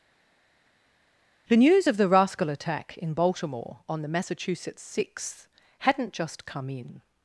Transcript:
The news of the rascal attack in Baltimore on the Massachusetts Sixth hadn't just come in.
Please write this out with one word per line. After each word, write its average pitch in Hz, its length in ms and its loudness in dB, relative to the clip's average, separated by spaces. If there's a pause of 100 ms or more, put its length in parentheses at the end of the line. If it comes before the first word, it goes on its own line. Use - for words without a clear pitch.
(1500)
The 233 60 6
news 320 320 6
of 247 120 2
the 202 120 4
rascal 190 400 4
attack - 480 -6
in 160 160 -6
Baltimore 156 760 -4
on 160 140 -6
the 151 60 -8
Massachusetts - 760 -6
Sixth - 680 -8 (320)
hadn't 269 340 -2
just - 340 -8
come 135 240 -10
in. 135 320 -14 (240)